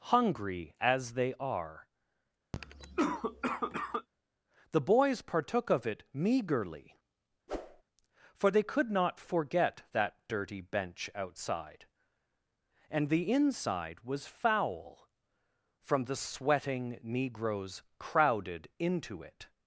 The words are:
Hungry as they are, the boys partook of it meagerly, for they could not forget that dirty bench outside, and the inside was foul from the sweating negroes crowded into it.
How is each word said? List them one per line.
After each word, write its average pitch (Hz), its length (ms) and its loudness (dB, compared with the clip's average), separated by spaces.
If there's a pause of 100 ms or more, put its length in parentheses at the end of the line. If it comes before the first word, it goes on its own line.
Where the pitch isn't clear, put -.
Hungry 107 720 2
as 123 340 2
they 127 260 2
are, 87 480 -4 (2750)
the 151 100 2
boys 240 400 4
partook 196 480 -2
of 143 160 4
it 107 260 -4
meagerly, 143 840 -2 (1400)
for 196 160 4
they 208 140 4
could 254 260 0
not 185 300 0
forget 165 720 0
that - 360 -2
dirty 101 340 -4
bench 92 540 -6
outside, 87 680 -8 (1040)
and 151 200 0
the 165 220 2
inside 107 680 0
was 135 260 -6
foul 117 840 -2 (720)
from 135 240 0
the 131 100 -4
sweating 131 880 -2
negroes 110 800 -4 (160)
crowded 101 680 2 (100)
into 170 420 -2
it. - 280 -18 (180)